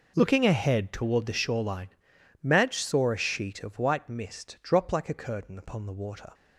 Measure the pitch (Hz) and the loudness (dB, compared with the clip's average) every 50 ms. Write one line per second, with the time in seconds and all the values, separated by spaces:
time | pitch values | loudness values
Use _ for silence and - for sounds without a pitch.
0 | _ _ _ 160 240 - 269 269 254 214 170 120 - 143 127 110 101 98 - - | _ _ _ 4 6 6 6 6 6 4 4 4 4 2 2 2 0 -2 -4 -4
1 | 123 113 120 120 110 113 104 - - - 117 113 110 104 95 92 92 92 _ _ | -2 2 2 0 0 0 -4 -2 -2 0 0 0 0 -2 -4 -6 -8 -14 _ _
2 | _ _ _ _ _ _ _ _ - 135 151 185 233 262 - - - - - 139 | _ _ _ _ _ _ _ _ 0 4 4 4 4 2 -2 -6 -4 0 2 2
3 | 131 120 113 104 - - - - 107 98 98 - - 107 - - 120 135 151 147 | 2 2 0 0 -2 -4 -4 -4 -6 -6 -6 -10 -12 -12 -6 -2 0 0 0 0
4 | - - 117 117 107 - - - - - - _ _ - 165 185 180 - - 160 | -4 -8 -8 -8 -8 -10 -12 -16 -16 -18 -20 _ _ 2 2 2 2 2 -4 -2
5 | - - 151 - - - 113 101 - - 95 95 - - - 113 104 101 95 98 | -2 -4 -8 -8 -6 -6 -6 -6 -6 -10 -14 -14 -12 -10 -10 -8 -8 -8 -8 -6
6 | 101 104 104 - - - - _ _ _ _ | -8 -8 -8 -12 -16 -20 -20 _ _ _ _